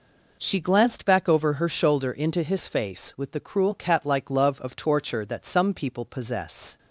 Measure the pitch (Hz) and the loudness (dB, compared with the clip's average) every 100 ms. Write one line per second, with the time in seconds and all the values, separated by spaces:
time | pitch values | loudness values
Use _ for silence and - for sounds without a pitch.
0 | _ _ _ _ - 190 170 196 240 - | _ _ _ _ -4 -4 2 4 4 2
1 | - 185 - 160 151 143 165 - 156 147 | 2 2 4 4 4 0 -2 2 2 2
2 | 127 - 156 175 151 190 - 139 104 90 | 0 -2 -2 0 -2 -4 -2 -4 -4 -8
3 | - - 139 147 - 202 190 196 - 165 | -16 -10 -6 -6 -4 -2 0 -2 0 0
4 | 147 139 - 135 139 135 131 - 151 147 | 2 -2 0 2 2 0 -10 -4 0 0
5 | - 117 104 113 - 180 190 190 131 123 | 0 -6 -4 -8 0 0 2 -2 -6 -6
6 | 117 - 117 110 85 - - - _ | -8 -8 -6 -6 -6 -14 -18 -18 _